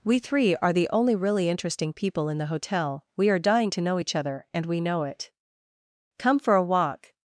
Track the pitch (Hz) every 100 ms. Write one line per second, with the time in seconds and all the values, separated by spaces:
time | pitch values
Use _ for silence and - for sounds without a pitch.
0 | 208 247 - 285 226 165 175 175 175 220
1 | 247 208 190 208 170 175 175 - 160 -
2 | 196 170 151 151 151 160 - 185 151 139
3 | _ - 202 185 202 233 214 180 175 185
4 | 170 160 143 135 - 165 165 170 170 175
5 | 143 - - _ _ _ _ _ _ _
6 | _ - 247 277 - 196 180 185 156 -
7 | - _ _